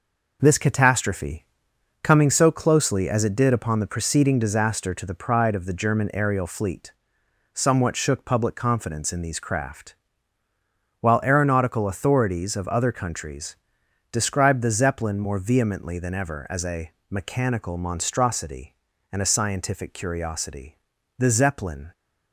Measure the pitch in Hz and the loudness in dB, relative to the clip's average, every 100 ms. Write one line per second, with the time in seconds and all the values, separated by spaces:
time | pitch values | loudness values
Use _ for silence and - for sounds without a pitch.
0 | _ _ _ _ 135 143 139 - 131 123 | _ _ _ _ 4 6 0 6 6 6
1 | - 92 71 80 _ _ _ _ _ _ | -2 -4 -6 -8 _ _ _ _ _ _
2 | - 151 143 - 165 - 160 156 - 98 | 4 6 6 6 4 4 4 4 4 0
3 | 90 107 107 101 135 120 117 110 101 - | 0 0 0 2 4 4 0 -2 -2 -4
4 | - 147 139 131 110 107 110 107 95 90 | 0 2 4 2 2 2 0 -2 -6 -6
5 | 92 92 - 117 113 104 90 87 107 107 | -8 -8 0 2 2 0 -4 -4 0 0
6 | 104 - 104 101 87 - 101 76 - _ | -2 -2 -2 -2 -4 -4 -4 -4 -12 _
7 | _ _ _ _ _ - 143 131 123 - | _ _ _ _ _ -2 2 4 2 0
8 | - 127 - 123 110 - 123 117 - 76 | 0 -2 0 0 0 -2 -2 -2 -4 -6
9 | 78 87 82 78 - 87 67 - - _ | -6 -6 -6 -8 -4 -6 -6 -14 -20 _
10 | _ _ _ _ _ _ _ _ _ _ | _ _ _ _ _ _ _ _ _ _
11 | 113 117 127 143 143 131 123 117 101 90 | 2 2 4 2 4 2 0 -2 -4 -2
12 | 143 139 107 87 95 101 92 117 123 - | 2 2 2 -2 -4 -6 -2 0 -2 -4
13 | 87 82 78 71 - - _ _ _ _ | -8 -8 -10 -12 -14 -16 _ _ _ _
14 | _ 117 - 139 139 131 117 107 135 - | _ -4 -2 2 4 4 0 2 2 2
15 | 113 101 101 101 95 127 110 95 85 87 | -4 -4 -4 -4 0 2 2 -2 -6 -8
16 | 87 92 87 76 65 92 87 82 80 _ | -6 -6 -6 -8 -8 -6 -6 -6 -10 _
17 | _ 98 - - 127 117 - 87 87 85 | _ -8 -6 -4 -2 -2 -4 -6 -4 -4
18 | - - 123 - 71 65 - _ _ _ | -4 0 0 0 -8 -12 -16 _ _ _
19 | _ 95 95 - 104 95 - 95 87 - | _ -4 0 0 0 -2 -4 -8 -8 -8
20 | 92 85 82 80 - 73 76 _ _ _ | -6 -4 -6 -6 -10 -12 -18 _ _ _
21 | _ - 123 110 139 - 90 71 73 _ | _ 0 2 4 2 0 -8 -8 -14 _
22 | _ _ _ | _ _ _